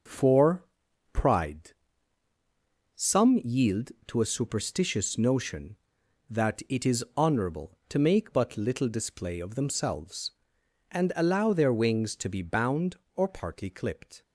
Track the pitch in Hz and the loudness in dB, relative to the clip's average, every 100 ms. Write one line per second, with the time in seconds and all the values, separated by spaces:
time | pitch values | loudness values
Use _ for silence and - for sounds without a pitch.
0 | - - 135 131 151 180 _ _ _ _ | -16 0 4 6 6 2 _ _ _ _
1 | _ - 139 98 78 76 - _ _ _ | _ 0 2 2 0 -8 -20 _ _ _
2 | _ _ _ _ _ _ _ _ _ - | _ _ _ _ _ _ _ _ _ -6
3 | - 190 233 247 120 127 120 95 123 - | 0 4 6 4 0 2 2 2 -4 -14
4 | - 120 110 - 117 107 - - 180 107 | -4 -2 0 -2 -2 -4 -4 -2 -2 -2
5 | - - 120 131 - 76 73 107 _ _ | -4 0 0 0 -4 -10 -12 -18 _ _
6 | _ _ _ 113 107 - - 131 131 120 | _ _ _ -2 -2 -2 -6 -2 0 0
7 | - - 156 131 92 80 73 _ _ 143 | -2 -2 0 2 -2 -6 -14 _ _ 0
8 | 151 208 - 131 120 - 107 131 127 110 | 4 2 2 -2 0 -2 -4 -2 -2 -2
9 | - - 90 87 90 117 139 - 139 76 | -8 -8 -6 -6 -6 -4 -4 -2 -4 -6
10 | 82 - - _ _ _ _ _ _ 180 | -10 -12 -12 _ _ _ _ _ _ -2
11 | 180 160 170 190 220 180 139 113 113 110 | -2 0 0 2 2 4 2 4 2 2
12 | 107 - 98 95 87 110 123 143 180 - | -2 -4 -6 -6 -4 -2 0 0 -2 -6
13 | _ - 185 - 85 - 98 - 113 82 | _ -4 -4 -4 -10 -8 -12 -6 -6 -6
14 | - - _ | -14 -20 _